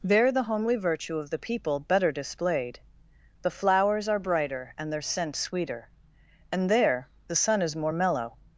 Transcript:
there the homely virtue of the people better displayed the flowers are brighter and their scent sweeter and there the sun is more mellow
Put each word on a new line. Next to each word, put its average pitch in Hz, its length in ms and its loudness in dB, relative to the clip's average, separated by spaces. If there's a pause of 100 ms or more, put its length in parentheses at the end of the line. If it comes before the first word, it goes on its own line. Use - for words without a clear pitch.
there 214 280 4
the 254 100 0
homely 220 360 0
virtue 165 420 -2
of 147 100 -8
the 156 80 -2
people 156 420 -2
better 180 320 2
displayed 139 680 -2 (640)
the 180 80 0
flowers 202 580 2
are 214 80 2
brighter 143 580 -2
and 156 160 -6
their 151 120 -2
scent 160 320 -4
sweeter 139 540 -6 (640)
and 185 200 0
there 156 360 2 (200)
the 170 80 -6
sun 214 260 2
is 160 140 -2
more 156 180 -2
mellow 156 480 -2 (180)